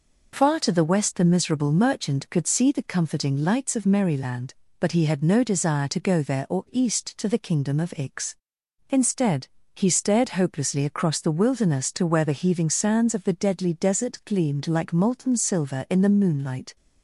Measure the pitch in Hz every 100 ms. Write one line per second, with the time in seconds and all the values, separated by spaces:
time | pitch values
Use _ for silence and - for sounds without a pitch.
0 | _ _ _ - 277 320 - 175 156 196
1 | - - 175 180 - 151 147 156 254 277
2 | - 139 - 175 - - 254 285 - 185
3 | 160 156 143 139 156 254 - 233 196 202
4 | 190 139 127 123 127 - _ _ 175 170
5 | 156 143 156 220 254 190 170 147 139 180
6 | 190 175 139 135 - 185 - 247 247 -
7 | - - 208 240 - 156 139 147 170 -
8 | 131 - - - _ _ _ _ _ 269
9 | 247 - 247 143 - - _ - 190 -
10 | - 214 254 180 180 - 135 139 147 -
11 | 170 - 170 156 233 262 196 135 - -
12 | 175 160 156 143 185 175 160 - 208 220
13 | 233 208 196 170 202 185 180 170 190 196
14 | 247 - - 196 156 143 151 160 - 170
15 | 208 254 262 240 - 180 139 131 - 185
16 | 202 202 190 143 139 127 - - _ _